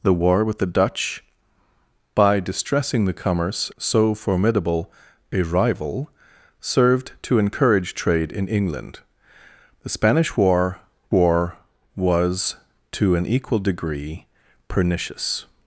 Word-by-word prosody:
The 95 - +5
war 90 +3 +3
with 110 -1 -3
the - - 0
Dutch, 90 - 0 0.9
by 100 -1 +5
distressing 125 +6 -1
the 90 -4 -3
commerce 90 +2 -1
so 110 -2 +2
formidable 95 -5 0 0.4
a - - +1
rival, 90 - -1 0.5
served 125 +1 +2
to 120 - +2
encourage 105 -3 +2
trade 80 -2 0
in 100 -2 -4
England; 100 -6 -3 0.8
the - - -9
Spanish 150 +10 +2
war 90 -2 +3 0.3
war 85 -1 +3 0.4
was 90 0 +1 0.4
to 95 -4 +2
an 85 +1 -1
equal 125 -1 0
degree 80 -6 -5 0.4
pernicious. 90 -2 -2
95 Hz, 110 wpm, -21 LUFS, 85-110 Hz, 0.9 s, The